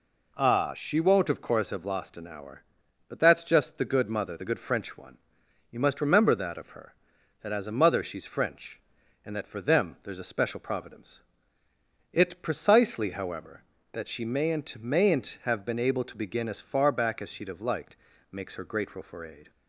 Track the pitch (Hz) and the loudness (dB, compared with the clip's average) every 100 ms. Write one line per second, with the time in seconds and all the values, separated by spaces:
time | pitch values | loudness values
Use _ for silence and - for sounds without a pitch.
0 | _ _ _ - 135 104 78 69 - 151 | _ _ _ 0 4 4 0 -6 -2 2
1 | 170 196 170 127 - 113 101 98 92 95 | 4 4 4 -2 2 0 0 -4 -4 -4
2 | - 85 82 78 71 67 _ _ _ _ | -6 -14 -12 -12 -14 -16 _ _ _ _
3 | _ 117 165 165 - 165 - - 123 131 | _ 4 4 4 4 4 4 -6 0 0
4 | 107 110 95 82 95 117 - 120 - - | 2 -2 -2 -6 -4 -4 -2 -2 -2 -14
5 | 65 64 _ _ _ _ _ 120 139 - | -18 -20 _ _ _ _ _ 0 0 0
6 | 147 185 208 101 90 82 - - 73 _ | 4 6 6 2 -2 -8 -12 -18 -20 _
7 | _ _ _ _ 107 104 101 113 165 120 | _ _ _ _ -6 -6 -4 4 4 4
8 | - 98 - - 107 - - - _ _ | -2 -10 -8 -4 -4 -4 -18 -18 _ _
9 | _ _ - 104 - 104 95 156 90 - | _ _ -10 -8 -6 -4 2 2 2 -10
10 | 107 92 90 - 123 98 - 98 82 - | -12 -10 -8 -2 -2 -4 -6 -6 -6 -20
11 | - - _ _ _ _ _ _ _ _ | -20 -20 _ _ _ _ _ _ _ _
12 | _ 160 175 - - 151 - 220 247 - | _ 2 2 0 -6 0 6 6 6 -2
13 | 104 98 92 82 78 73 _ _ _ 117 | -4 -2 -6 -6 -10 -20 _ _ _ -8
14 | 104 - 117 131 160 160 143 110 117 147 | -8 -6 -4 -2 0 -2 -6 -10 0 4
15 | 202 151 - - - 113 98 117 127 131 | 4 4 -2 -8 -2 -2 -2 0 2 0
16 | 120 107 104 117 113 101 - 135 143 123 | -2 -6 -4 -2 -4 -6 -4 2 2 2
17 | 117 107 101 - 98 85 117 95 - - | -2 -2 -10 -10 -10 -6 -4 -4 -6 -20
18 | _ _ _ 98 92 - 87 110 98 92 | _ _ _ -10 -10 -10 -4 -4 -4 -8
19 | - 87 82 73 76 _ | -12 -12 -12 -16 -20 _